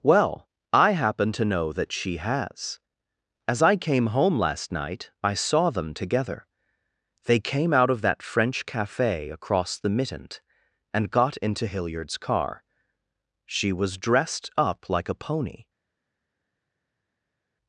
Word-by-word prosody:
"Well, - - +5 0.2
I 210 - +8
happen 110 - +1
to 115 - 0
know 85 -7 0
that - - -4
she 90 -3 -3
has. - - -4 0.7
As 120 +4 0
I 200 +6 +8
came 135 - +1
home 140 - +3
last 95 - -1
night - - -6
I 100 0 +1
saw 155 - +3
them 80 - -5
together. 125 - -3 0.8
They 120 -1 +5
came 145 +8 0
out 130 -1 +6
of 125 -4 +1
that 105 - +1
French 120 +3 0
cafe 105 - -2
across 90 -1 -2
the 105 - -2
mittent, 105 - -4 0.5
and 105 -1 0
got 125 +3 +3
into 105 +2 -2
Hilliard's 85 -5 -5
car. - - -2 0.8
She 100 -1 0
was 95 0 -2
dressed - - +1
up - - 0
like - - -1
a - - -1
pony." 145 -7 -5
110 Hz, 135 wpm, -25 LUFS, 95-130 Hz, 0.8 s, I